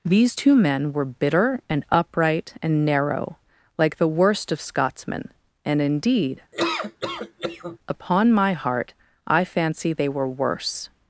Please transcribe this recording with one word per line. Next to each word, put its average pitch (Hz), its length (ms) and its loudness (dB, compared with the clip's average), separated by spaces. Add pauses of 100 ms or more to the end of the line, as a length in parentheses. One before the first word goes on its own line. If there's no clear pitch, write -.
These 214 320 4
two 277 220 4
men 143 380 2
were 143 100 0
bitter 160 640 0
and 147 220 -2
upright 165 720 0
and 151 240 2
narrow, 143 520 -2 (380)
like 160 220 0
the 165 100 2
worst 185 420 0
of 156 100 -4
Scotsmen, - 720 -4 (320)
and 147 200 0
indeed, 147 600 0 (1400)
upon 214 460 2
my 196 180 2
heart, 127 420 -2 (320)
I 175 200 2
fancy 160 480 -2
they 143 160 -2
were 139 180 -4
worse. - 640 -4 (180)